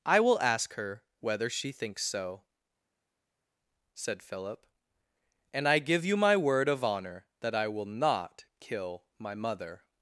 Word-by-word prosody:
"I -, -, +8 dB
will 240 Hz, +2 st, +6 dB
ask 115 Hz, 0 st, +2 dB
her 100 Hz, +2 st, -7 dB, 0.2 s
whether 115 Hz, +2 st, -1 dB
she 135 Hz, +3 st, -3 dB
thinks 110 Hz, -6 st, -6 dB
so," 95 Hz, +1 st, -4 dB, 1.5 s
said -, -, -5 dB
Philip, 95 Hz, +3 st, -10 dB, 0.9 s
"and 140 Hz, +1 st, 0 dB
I 150 Hz, +1 st, +7 dB
give 165 Hz, +4 st, +2 dB
you 205 Hz, +1 st, +3 dB
my 205 Hz, 0 st, +7 dB
word 140 Hz, -6 st, +3 dB
of 140 Hz, -3 st, +1 dB
honour 95 Hz, -2 st, -3 dB
that 115 Hz, -1 st, -3 dB
I 110 Hz, 0 st, +1 dB
will 105 Hz, -1 st, -5 dB
not 105 Hz, +4 st, -1 dB
kill 90 Hz, -1 st, -7 dB
my 105 Hz, -2 st, -8 dB
mother." 110 Hz, -1 st, -6 dB
115 Hz, 150 wpm, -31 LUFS, 100-145 Hz, 1.5 s, I